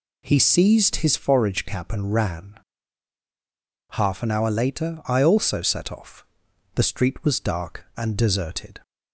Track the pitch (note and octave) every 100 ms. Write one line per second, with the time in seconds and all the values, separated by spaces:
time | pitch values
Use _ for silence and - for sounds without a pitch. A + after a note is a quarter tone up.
0 | _ _ - C#3 - - G3 A3 G3 -
1 | D#3 - - C3+ G#2+ F#2+ - F#2 E2+ G#2
2 | G2 A2 G#2 E2+ G2 G#2 _ _ _ _
3 | _ _ _ _ _ _ _ _ _ -
4 | G2+ F#2+ A2+ G#2+ A2+ G#2+ B2+ - E3 D#3+
5 | - B2+ D3 G#3 - F2 F2 E2+ - -
6 | - - _ _ _ _ _ - - -
7 | C3 - D3+ - - F2 E2+ - - -
8 | A#2 G#2 A2+ F#2+ D#2+ - - - _ _
9 | _